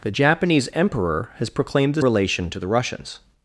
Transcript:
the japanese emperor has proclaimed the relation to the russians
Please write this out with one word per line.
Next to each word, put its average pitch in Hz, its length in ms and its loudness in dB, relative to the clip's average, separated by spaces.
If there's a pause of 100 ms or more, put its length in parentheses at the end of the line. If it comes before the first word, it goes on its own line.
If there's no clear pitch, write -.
the 104 100 -4
japanese 147 600 2
emperor 90 640 -2
has 117 140 -6
proclaimed 139 440 0
the 156 80 0
relation 98 500 2
to 95 80 -12
the 90 80 -8
russians - 540 -4 (240)